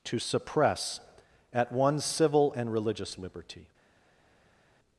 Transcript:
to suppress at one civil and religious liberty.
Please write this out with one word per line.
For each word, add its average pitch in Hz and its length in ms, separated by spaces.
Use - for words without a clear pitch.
to 120 160
suppress - 800
at 120 180
one 135 280
civil 147 540
and 120 200
religious 107 460
liberty. 90 500